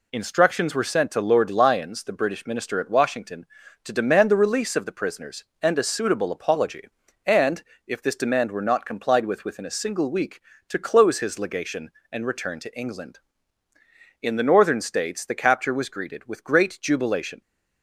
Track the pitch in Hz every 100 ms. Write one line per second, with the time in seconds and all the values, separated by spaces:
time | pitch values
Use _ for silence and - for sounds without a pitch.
0 | _ 120 98 - 175 - 165 139 120 165
1 | 151 113 104 117 107 98 131 113 82 110
2 | - 95 107 98 - 117 - 98 87 117
3 | 143 117 - 85 - - - _ - 117
4 | 117 170 214 202 208 254 233 151 - -
5 | 98 - 76 - _ _ 156 156 127 -
6 | 226 135 95 85 - 156 104 - - _
7 | _ _ - 208 135 175 _ _ - 120
8 | 135 - 120 127 117 101 104 120 - 104
9 | - 123 110 98 104 - 92 - 214 190
10 | 135 180 147 - _ _ _ - - 233
11 | 208 131 110 98 101 92 85 87 80 _
12 | _ 117 117 123 95 82 - 123 123 92
13 | 76 - _ _ _ _ _ _ _ _
14 | - _ 120 113 123 190 185 117 - 104
15 | 82 90 - 117 127 127 - 131 127 101
16 | 87 - - 110 - 156 190 - - 143
17 | 123 95 - - _ _ _ _